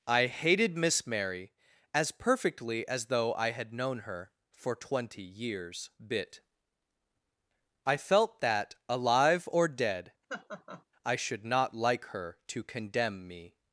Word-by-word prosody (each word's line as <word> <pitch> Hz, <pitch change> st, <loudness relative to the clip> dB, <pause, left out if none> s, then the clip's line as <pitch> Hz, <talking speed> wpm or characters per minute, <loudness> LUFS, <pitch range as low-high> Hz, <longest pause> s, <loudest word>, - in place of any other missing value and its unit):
I 120 Hz, +1 st, +6 dB
hated 175 Hz, -, +4 dB
Miss 165 Hz, -1 st, +3 dB
Mary 95 Hz, -5 st, -3 dB, 0.4 s
as 150 Hz, +1 st, +3 dB
perfectly 150 Hz, -, 0 dB
as 125 Hz, -3 st, -2 dB
though 120 Hz, -2 st, +1 dB
I 115 Hz, 0 st, +1 dB
had 115 Hz, -1 st, -8 dB
known 125 Hz, +1 st, -3 dB
her 90 Hz, -3 st, -10 dB, 0.2 s
for -, -, -5 dB
twenty 120 Hz, -6 st, -5 dB
years, 95 Hz, -3 st, -8 dB
bit -, -, -4 dB, 1.4 s
I 135 Hz, +1 st, +4 dB
felt 220 Hz, +8 st, +3 dB
that, 105 Hz, -, +1 dB
alive 130 Hz, +8 st, +5 dB
or 170 Hz, 0 st, +5 dB
dead, 95 Hz, -, -3 dB, 0.9 s
I -, -, +2 dB
should 105 Hz, -, -4 dB
not 130 Hz, 0 st, +2 dB
like 120 Hz, +1 st, +1 dB
her 85 Hz, 0 st, -9 dB
to 120 Hz, -, -6 dB
condemn 110 Hz, -4 st, -3 dB
me. 85 Hz, -1 st, -16 dB
120 Hz, 130 wpm, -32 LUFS, 105-135 Hz, 1.4 s, I